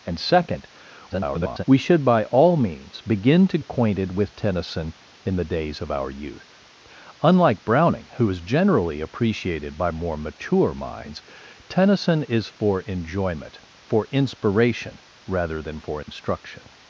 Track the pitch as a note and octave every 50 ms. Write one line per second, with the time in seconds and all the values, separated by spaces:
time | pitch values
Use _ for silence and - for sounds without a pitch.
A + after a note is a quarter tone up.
0 | _ - F2 E2 - - F3 F3+ F3 - F2 C#2+ - - - - - - - -
1 | - - - F#2 - C#2+ C#2+ E2 F2 - - - F#2+ - C3+ C3 - - F3 E3
2 | C#3 B2+ A#2 A2 G#2 - - B2+ D3+ F3+ F3 D3+ A#2+ F#2+ D#2 G2+ - - - -
3 | - G2+ A2+ G2 G2 B2+ D#3 F3+ F#3+ F#3 - D#3+ C3 - - - A#2+ A2 G2 G2
4 | F#2+ F2+ F#2 G2 G2+ - - - - G#2 F2+ F2 D#2+ - - F2 D#2+ D#2+ - -
5 | - - - - - G#2 F#2+ F2 E2+ D#2+ F2+ E2 D#2 D2+ D2+ - - D2 D2 C#2
6 | C2+ C2+ C2+ C#2 D2 C#2 A1+ - - - - - - - _ _ - - - -
7 | - - - - - D#3 F#3 F3+ F3 D3+ G#2+ - - G#2 A2+ C#3+ E3+ E3 C3+ A#2+
8 | A2 - - - A#2+ G2+ F#2 F2+ E2+ F2+ A#2+ D#3 F#3+ G#3 F3 A2+ F2 E2 D2+ D2
9 | D#2 - - - A#2+ A2+ G#2 - - F#2+ E2 D#2 D2 D2 C#2+ D2+ F2 F2 D#2+ D#2+
10 | E2+ E2+ D#2 D2+ D2+ D#2 - - - - F#3 F#3+ D#3+ F#2 C#2 C2+ C#2 B1+ A#1 -
11 | A2+ - - - - - - - - - - - - - - F3 F#3+ G3+ G3+ -
12 | - - E3 D#3 - - A#2 A2+ G2+ - - _ A2 G#2 G2 F#2 F2 - F#2+ F2+
13 | E2+ D#2+ F#2 G2 G2 F#2 E2+ D2+ - - - - - - - - - - A#2+ A2
14 | G2+ - - C3+ C#3 B2 - - - G#2+ F#2+ G#2+ A#2 B2 A2 - - - - -
15 | - - - - _ - F#2 F2+ F2 D#2+ D#2+ D#2 D2+ D#2 D#2 D#2 - - D2+ D2+
16 | C#2+ - - - - - F2+ - - - - - - - - - -